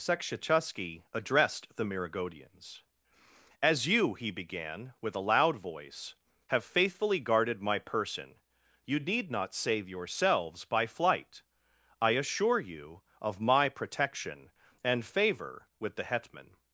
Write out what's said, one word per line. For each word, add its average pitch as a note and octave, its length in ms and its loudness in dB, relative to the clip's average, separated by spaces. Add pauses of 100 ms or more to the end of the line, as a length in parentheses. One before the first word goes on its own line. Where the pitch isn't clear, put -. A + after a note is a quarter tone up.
Skshetuski C3 1000 -2 (100)
addressed B2+ 640 2
the A2+ 100 -2
Mirogodians. F2 960 -6 (800)
"As C#3+ 240 4
you," F3 300 2
he A2+ 160 -6
began F2 680 -8
with G#2+ 160 -4
a G2+ 40 0
loud A2+ 380 4
voice, D#2+ 580 -10 (320)
"have B2 180 0
faithfully F#3+ 540 0
guarded A2+ 420 2
my G#2 160 0
person, F#2 640 -6 (460)
you C#3+ 140 -2
need F#3+ 300 -4
not G#2+ 240 -2
save A2 340 0
yourselves F2+ 800 -2
by A2+ 220 2
flight. D#3 560 0 (580)
I A2+ 100 6
assure G3 480 2
you E2 440 -10 (180)
of G#2 180 -2
my C3 300 6
protection, F#2 800 -4 (360)
and B2 180 2
favor C#3 640 -2 (120)
with G#2+ 160 -4
the F#2 80 -4
hetman." E2+ 520 -6 (180)